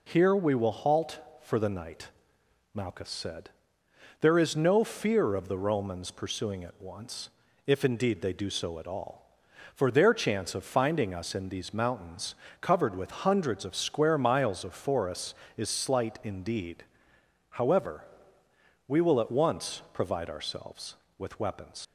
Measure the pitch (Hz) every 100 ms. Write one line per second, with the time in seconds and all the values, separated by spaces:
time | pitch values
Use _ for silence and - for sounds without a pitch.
0 | - 165 185 196 165 131 113 104 147 156
1 | 160 - - - - 117 104 92 82 80
2 | - _ _ _ _ _ _ 104 92 -
3 | - - 92 82 - _ _ _ _ _
4 | - _ 156 170 156 151 165 208 220 -
5 | 208 226 135 98 90 95 101 107 98 90
6 | 90 - 104 - 113 98 87 - 92 90
7 | 113 - - _ _ _ - 139 135 117
8 | 123 98 95 90 98 - 87 82 85 95
9 | - - _ _ _ - - - 131 123
10 | 202 226 - 98 92 98 - 131 135 165
11 | 104 87 85 98 95 95 87 104 120 123
12 | 85 87 - - - - - 180 135 92
13 | 90 - 190 196 151 101 95 - - -
14 | 151 156 123 135 123 87 95 - - 135
15 | 92 87 - - - - 107 - - 127
16 | 113 - 107 95 92 113 85 82 - _
17 | _ _ _ _ _ - 123 185 - 78
18 | - - - _ _ _ _ _ - 147
19 | 170 131 110 120 160 85 - - - -
20 | 92 90 82 76 - - - - - -
21 | _ _ 95 - 104 - 76 - -